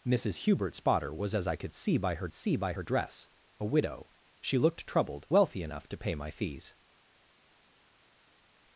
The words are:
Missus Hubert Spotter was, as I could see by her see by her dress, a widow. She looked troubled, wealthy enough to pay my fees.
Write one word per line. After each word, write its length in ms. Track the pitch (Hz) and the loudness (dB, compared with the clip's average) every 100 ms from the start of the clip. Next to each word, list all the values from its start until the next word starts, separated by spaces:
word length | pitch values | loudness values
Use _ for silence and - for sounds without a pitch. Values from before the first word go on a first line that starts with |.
Missus 420 | 123 120 110 - | 2 2 2 2
Hubert 280 | - 156 95 | 2 4 2
Spotter 400 | - 143 98 73 | 0 2 2 0
was, 220 | 80 101 | -2 -2
as 120 | 101 90 | 0 0
I 80 | |
could 180 | 82 - | -2 -4
see 240 | - - 139 | -2 2 2
by 180 | 92 | 2
her 120 | 80 87 | -2 -4
see 240 | - 220 127 | -4 0 0
by 180 | 95 | 0
her 120 | 87 | -4
dress, 460 | 85 123 - - - _ _ _ | -2 -2 0 -6 -6 _ _ _
a 60 | 107 | 2
widow. 440 | 151 78 65 - _ _ _ | 2 2 -6 -14 _ _ _
She 180 | - 131 | 0 4
looked 300 | 151 - - | 4 2 -2
troubled, 400 | 170 110 73 - | 0 0 -4 2
wealthy 320 | 185 - 98 | 2 4 -2
enough 260 | 80 73 - | -6 -8 -8
to 80 | - | -6
pay 180 | 110 | -4
my 160 | 78 73 | -4 -6
fees. 440 | - 92 67 - - _ _ _ _ _ _ _ _ _ _ _ _ _ _ _ _ _ _ _ | -4 -6 -4 -10 -12 _ _ _ _ _ _ _ _ _ _ _ _ _ _ _ _ _ _ _